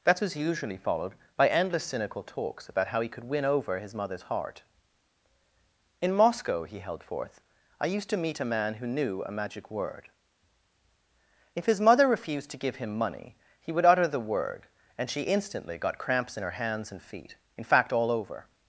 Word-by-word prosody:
That 180 +2 +5
was 200 -6 -1
usually 150 - -2
followed 95 - -3 0.2
by - - +8
endless 175 -2 +2
cynical - - -4
talks - - -7
about 95 0 0
how 115 -1 -1
he 115 - -3
could 125 - -13
win 140 +3 -1
over 135 -9 +1
his 100 0 -12
mother's 100 -4 -6
heart. - - -5 1.4
"In 180 +1 +2
Moscow," 215 - +4
he 80 - -12
held - - -9
forth, - - -8 0.4
"I 145 - +1
used 200 +2 -3
to 210 - +1
meet 160 -3 -3
a - - -1
man 110 -2 -1
who 120 +2 -7
knew 125 -7 -2
a - - -8
magic 105 0 -7
word. - - -6 1.5
If 170 - -5
his 220 -2 +3
mother 240 +5 +9
refused 150 - -1
to - - -9
give 135 -2 -3
him 110 -3 -6
money 115 -6 -4 0.2
he 165 - -7
would 175 +2 +3
utter 175 0 +9
'the 145 -4 -2
word,' 110 -1 -4 0.3
and 125 0 -3
she 145 +1 -2
instantly 195 - -2
got - - -2
cramps 125 -2 -1
in 105 - -5
her 90 - -3
hands 110 +1 -4
and 95 - -12
feet, - - -15 0.2
in - - -8
fact - - +6
all 115 0 +2
over." 115 -4 -3
130 Hz, 195 wpm, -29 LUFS, 110-175 Hz, 1.5 s, mother